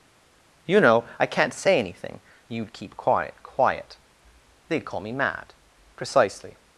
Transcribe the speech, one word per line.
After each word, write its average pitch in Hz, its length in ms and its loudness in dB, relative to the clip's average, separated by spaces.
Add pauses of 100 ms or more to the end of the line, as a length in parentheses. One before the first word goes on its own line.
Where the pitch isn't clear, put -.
(640)
"You 190 140 4
know 117 240 6 (160)
I 135 60 2
can't 147 260 0
say - 260 2
anything. 90 440 -8 (260)
You'd 113 240 -8
keep - 240 -14
quiet 98 460 -2
quiet. - 560 -4 (720)
They'd 156 160 -4
call 90 160 -10
me 107 100 -10
mad." 123 420 -6 (400)
"Precisely." - 640 0 (220)